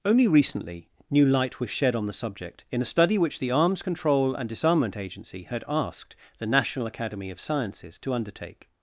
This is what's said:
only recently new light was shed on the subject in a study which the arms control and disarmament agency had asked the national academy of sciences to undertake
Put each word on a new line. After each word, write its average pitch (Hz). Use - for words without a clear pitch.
only 233
recently 101
new 143
light 131
was 120
shed 127
on 107
the 101
subject -
in 123
a 120
study 175
which 165
the 123
arms 175
control 139
and 120
disarmament 127
agency 95
had 120
asked 147
the 113
national 127
academy 104
of 87
sciences 117
to 131
undertake 104